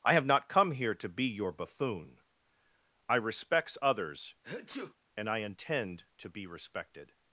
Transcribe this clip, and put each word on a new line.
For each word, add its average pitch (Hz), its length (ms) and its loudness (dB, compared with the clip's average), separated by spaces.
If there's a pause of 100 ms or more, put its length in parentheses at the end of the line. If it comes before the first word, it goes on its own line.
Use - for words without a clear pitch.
I 147 100 6
have 151 120 6
not 139 240 6
come 190 220 4
here 127 240 0
to 101 140 -8
be 104 160 -2
your 101 260 -2
buffoon. 85 680 -6 (880)
I 120 80 4
respects 120 680 0
others, 104 540 -2 (800)
and 107 120 -4
I 110 100 -2
intend 104 640 -4 (140)
to 98 100 -14
be 98 180 -12
respected." 82 640 -12 (200)